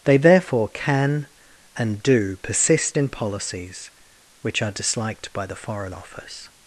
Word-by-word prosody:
They 140 -1 +6
therefore 165 - +5
can 145 +3 -1 0.5
and 110 -4 -3
do 105 -8 +2
persist 155 +9 +2
in 140 -3 +1
policies 95 -5 -7 0.5
which - - -2
are 105 -2 -2
disliked 110 +1 -3
by 100 -1 -5
the 95 - -11
Foreign 100 -4 -9
Office. - - -15
110 Hz, 135 wpm, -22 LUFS, 100-140 Hz, 0.5 s, They